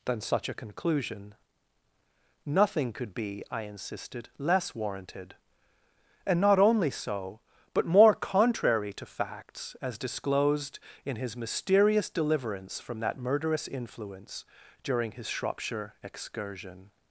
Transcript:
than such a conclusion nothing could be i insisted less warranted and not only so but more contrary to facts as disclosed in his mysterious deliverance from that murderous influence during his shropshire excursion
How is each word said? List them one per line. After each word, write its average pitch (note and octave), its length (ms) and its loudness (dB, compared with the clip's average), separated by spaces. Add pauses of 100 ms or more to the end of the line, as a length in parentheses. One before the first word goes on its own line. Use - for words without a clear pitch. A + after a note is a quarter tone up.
than A#2+ 160 0
such - 280 -2
a A#2+ 40 -6
conclusion A2 800 -4 (1120)
nothing D3 480 2
could G#2+ 200 -6
be G2+ 380 -4
i A#2 120 -4
insisted G#2 760 -10
less F3 380 0
warranted G2 600 -6 (920)
and F3 140 2
not G3 200 6
only G#3 320 6
so G2+ 480 -6 (340)
but - 120 2
more G3+ 280 10
contrary B2 800 2
to - 120 -10
facts - 760 -8
as B2+ 160 -4
disclosed C#3+ 800 0 (260)
in C3 100 -4
his A#2 220 -6
mysterious G3 720 2
deliverance B2+ 680 -2
from A2+ 200 -8
that A2 180 -2
murderous D3 500 -2
influence G#2+ 760 -10 (400)
during A#2 280 -2
his A2+ 160 -10
shropshire - 760 -4
excursion G2 880 -10 (200)